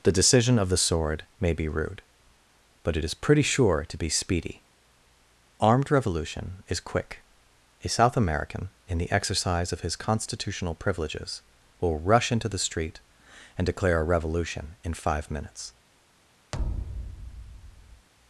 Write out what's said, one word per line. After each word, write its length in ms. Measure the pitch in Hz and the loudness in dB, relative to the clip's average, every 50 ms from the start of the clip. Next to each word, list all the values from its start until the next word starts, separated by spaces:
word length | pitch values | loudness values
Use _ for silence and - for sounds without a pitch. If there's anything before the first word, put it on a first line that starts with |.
| - | 4
The 80 | 98 | 4
decision 460 | 87 95 90 - - 123 113 123 127 | 4 4 4 6 6 6 6 6 4
of 120 | 113 98 90 | 4 4 2
the 80 | 92 | 2
sword 480 | - - - 90 82 80 76 80 - - _ _ _ | 2 2 2 2 0 0 0 -2 -4 -8 _ _ _
may 140 | 95 85 82 | 0 0 0
be 140 | 78 80 | 0 -2
rude, 340 | 78 78 80 78 82 95 - _ _ _ _ _ _ _ _ _ _ _ _ _ _ _ _ | -4 -2 -4 -4 -4 -8 -14 _ _ _ _ _ _ _ _ _ _ _ _ _ _ _ _
but 160 | _ 85 78 | _ -2 -2
it 80 | 78 78 | -2 -4
is 120 | 78 - | -4 -6
pretty 280 | _ - - 147 151 139 | _ 2 4 4 4 4
sure 420 | - - - 127 98 85 73 71 | 2 2 4 4 4 4 2 -2
to 120 | - - | -6 -6
be 120 | 76 85 78 | -4 -4 -2
speedy. 540 | - - - - 98 82 - - - - _ _ _ _ _ _ _ _ _ _ _ _ _ _ _ _ _ _ _ _ | -2 -2 0 0 -2 -2 -2 -6 -12 -12 _ _ _ _ _ _ _ _ _ _ _ _ _ _ _ _ _ _ _ _
Armed 320 | 107 107 117 131 135 - | 4 6 6 6 4 4
revolution 720 | 151 135 120 107 85 80 76 - - - - 90 90 92 - - | 2 2 4 2 0 -2 -4 -4 -8 -8 -8 -10 -12 -14 -6 -6
is 100 | 90 - | -6 -6
quick. 460 | - - - - - - - - - _ _ _ _ _ _ _ _ _ _ _ - | -6 -4 -4 -4 -4 -4 -14 -18 -18 _ _ _ _ _ _ _ _ _ _ _ -6
A 60 | - | -4
South 260 | - - 117 120 - | 4 4 4 4 4
American, 540 | 117 107 85 76 73 - - - - - 98 _ _ _ | 2 2 2 0 -2 -4 -6 -6 -8 -8 -8 _ _ _
in 100 | - 90 | -4 -2
the 140 | 82 87 - | -2 0 0
exercise 640 | 98 101 - - 98 - - 95 90 87 87 - 87 | 0 0 0 0 -4 -2 0 0 0 0 0 -2 -4
of 80 | - | -4
his 160 | - 85 - | -4 -6 -6
constitutional 800 | - - - 110 107 - - - - - 107 98 - 95 87 80 | -4 -2 -2 0 0 -2 -6 -8 -8 -6 -8 -6 -4 -4 -4 -6
privileges, 680 | _ - 101 92 - 78 73 - 85 82 - - - _ _ _ _ _ _ _ _ | _ -2 -2 -2 -2 -4 -4 -6 -8 -10 -10 -12 -14 _ _ _ _ _ _ _ _
will 160 | - 87 80 | 0 0 0
rush 340 | 76 80 92 110 120 - - | 0 4 4 4 4 4 2
into 160 | 123 113 - | -2 -2 -2
the 120 | 107 98 90 | -2 -4 -4
street 420 | - - - 85 80 80 - - _ _ _ _ _ - - - - - _ | -4 -4 -2 -4 -6 -6 -8 -14 _ _ _ _ _ -20 -20 -20 -20 -14 _
and 100 | - 92 | -2 -2
declare 320 | - - - 101 90 85 82 | -2 0 2 2 4 4 4
a 60 | 78 | 4
revolution 720 | 80 87 85 80 80 80 85 82 - - - 76 73 87 _ - | 2 2 2 2 0 -2 -2 -2 -4 -6 -10 -10 -12 -16 _ -8
in 80 | 87 78 | -8 -8
five 360 | - - 85 76 73 73 - | -2 -2 -2 -2 -2 -4 -6
minutes. 440 | 73 73 - - _ - - - _ _ _ _ _ _ _ _ _ _ _ _ _ _ _ _ - - - - - - - - - - - - - - - - - - - - - - - - - - - - - - _ _ _ _ _ | -8 -8 -8 -10 _ -14 -16 -16 _ _ _ _ _ _ _ _ _ _ _ _ _ _ _ _ -6 -4 -4 -4 -4 -6 -8 -8 -10 -10 -12 -12 -14 -16 -16 -16 -16 -16 -18 -18 -20 -20 -20 -20 -20 -20 -20 -20 -20 -20 _ _ _ _ _